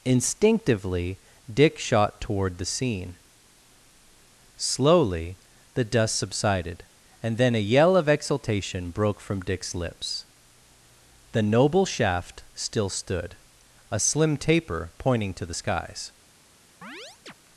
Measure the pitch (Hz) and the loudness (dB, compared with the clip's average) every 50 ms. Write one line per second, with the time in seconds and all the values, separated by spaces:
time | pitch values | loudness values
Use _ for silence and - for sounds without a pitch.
0 | _ 131 131 127 - - - - 202 214 226 214 - - 117 98 95 92 90 87 | _ 4 2 2 2 0 0 2 4 4 4 4 2 0 0 0 0 -2 -2 -2
1 | 87 90 95 - _ - - - _ - 107 123 143 160 156 - - - 123 104 | -2 -4 -6 -10 _ -20 -20 -20 _ -6 4 4 4 4 4 -2 -2 2 4 4
2 | 104 - - - - - 107 98 95 95 87 90 98 - - - 131 127 110 92 | 4 2 0 -8 -6 -4 -2 -2 -2 -2 -4 -4 -8 -6 -4 -4 -4 -4 -4 -6
3 | 90 92 90 - _ _ _ _ _ _ _ _ _ _ _ _ _ _ _ _ | -8 -12 -14 -18 _ _ _ _ _ _ _ _ _ _ _ _ _ _ _ _
4 | _ _ _ _ _ _ _ _ _ - _ - - - - - 127 147 175 180 | _ _ _ _ _ _ _ _ _ -20 _ -6 -4 -4 0 2 4 6 6 6
5 | 135 101 90 82 82 85 92 - _ _ _ _ _ _ _ 127 123 104 - 117 | 4 2 0 -4 -6 -8 -10 -14 _ _ _ _ _ _ _ -4 -2 0 2 2
6 | 110 110 - - 123 98 - - - 107 98 92 82 85 87 - - _ _ _ | 2 2 0 -4 -4 -6 -6 -2 0 0 0 0 -2 -6 -10 -12 -18 _ _ _
7 | _ _ - _ - 117 113 104 127 127 117 110 101 101 120 135 156 180 190 185 | _ _ -16 _ -6 -4 0 2 2 2 2 2 0 2 4 6 6 6 4 4
8 | 156 151 147 143 - - 147 139 - - 107 101 - - - 92 90 87 82 107 | 4 2 0 0 0 -2 -4 -2 0 -2 -2 -2 -2 -4 -8 -8 -8 -6 -2 0
9 | 104 104 101 - - - 104 95 90 98 92 90 - - - 90 85 80 - - | 0 0 0 -4 -8 -6 -6 -6 -2 -4 -4 -4 -6 -8 -8 -6 -8 -8 -8 -10
10 | - - - - - _ _ _ _ _ _ _ _ _ _ _ _ _ _ _ | -8 -8 -8 -8 -10 _ _ _ _ _ _ _ _ _ _ _ _ _ _ _
11 | _ _ - _ - - - 113 107 104 110 117 135 147 151 190 190 - - - | _ _ -20 _ -20 -6 -2 -2 0 4 4 4 4 4 4 2 0 0 0 0
12 | 123 98 90 87 - - - - - - _ - - - - 117 101 95 - - | 0 2 2 -2 -4 -8 -16 -20 -20 -20 _ -10 -10 -4 -2 -2 -2 -2 -4 -8
13 | - - 98 87 87 87 - - - _ _ _ _ _ _ _ _ _ - 107 | -6 -4 -4 -4 -4 -8 -14 -18 -20 _ _ _ _ _ _ _ _ _ -4 -2
14 | - - - 147 160 156 147 131 - 156 160 170 160 - 85 80 82 82 - _ | 0 0 2 2 2 2 2 0 2 2 2 2 2 -2 -6 -6 -6 -10 -12 _
15 | - 135 127 113 104 95 82 - 101 82 - - - 110 95 85 85 - - - | 0 0 0 0 -2 -4 -6 -8 -10 -10 -10 -8 -4 -4 -4 -4 -4 -8 -14 -14
16 | - - _ _ _ _ _ _ _ _ _ _ _ _ _ _ 170 214 285 370 | -16 -16 _ _ _ _ _ _ _ _ _ _ _ _ _ _ -18 -18 -16 -16
17 | 494 640 831 _ _ - - _ _ _ _ | -18 -18 -20 _ _ -20 -20 _ _ _ _